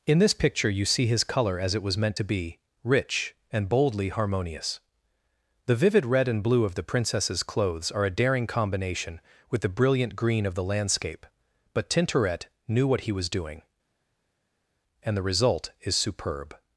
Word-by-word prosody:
In 150 0 +6
this 210 +3 +7
picture 140 -6 +1
you 100 0 -1
see 125 +5 +3
his 115 -2 +3
colour 100 -9 -1
as 95 +2 0
it 110 - -2
was 100 0 -1
meant 110 -1 -1
to 110 - -3
be, 90 -5 -4 0.3
rich, - - +1 0.2
and 100 -3 -2
boldly 120 -7 +2
harmonious. 95 -7 -3 0.9
The 125 - +4
vivid 200 - +5
red 130 +1 +3
and 110 -3 0
blue 120 +2 +3
of 100 -4 -2
the 100 - -5
princess's 110 -5 0
clothes 90 -3 -2
are 100 -1 0
a 100 - 0
daring 125 +3 +1
combination 95 -7 -3 0.3
with - - -1
the - - 0
brilliant 125 +1 +2
green 115 -1 0
of 95 -2 -3
the 95 - -2
landscape, 100 +1 -1 0.5
but - - -2
Tintoret 170 -1 +1 0.2
knew 125 +5 +3
what 135 - +2
he 110 - -4
was 95 -4 -2
doing, 80 -4 -6 1.4
and 110 -2 -2
the 95 - -2
result 95 -1 +1
is - - 0
superb. 70 +1 -3
105 Hz, 175 wpm, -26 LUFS, 95-120 Hz, 1.4 s, this